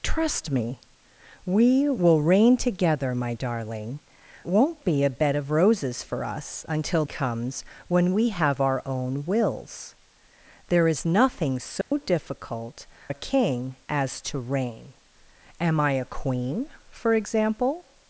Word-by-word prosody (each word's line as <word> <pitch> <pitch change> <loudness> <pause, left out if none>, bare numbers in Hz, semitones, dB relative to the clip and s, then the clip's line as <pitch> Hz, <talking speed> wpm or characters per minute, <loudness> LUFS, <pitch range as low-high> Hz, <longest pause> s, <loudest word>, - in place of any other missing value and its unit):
Trust 320 - -1
me! 125 -2 -2 0.7
we 245 +9 +4
will 175 - +5
reign 205 +10 +6
together, 165 - 0
my 120 -1 -3
darling; 115 +1 -6 0.5
won't 275 - +2
be 145 -6 +2
a 140 - +4
bed 140 +2 0
of 145 0 -3
roses 155 - +2
for - - -5
us - - -7
until 155 +1 0
comes 130 -3 -4 0.2
when 180 +1 +3
we 225 +4 +3
have 150 -9 0
our 135 -1 +1
own 130 +1 -4
wills. 215 +6 -2 0.7
There 170 -2 +4
is 160 -1 0
nothing 165 - +2
so 280 - -3
difficult 125 - -5 0.2
a 140 - -6
king 130 - -1
as 140 -3 -2
to 140 - -4
reign. 130 0 -5 0.6
Am 160 -2 +1
I 145 -1 +3
a 130 -2 -1
queen, 135 - -4 0.2
for 230 -1 -1
example? 225 +8 0
150 Hz, 135 wpm, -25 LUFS, 130-210 Hz, 0.7 s, reign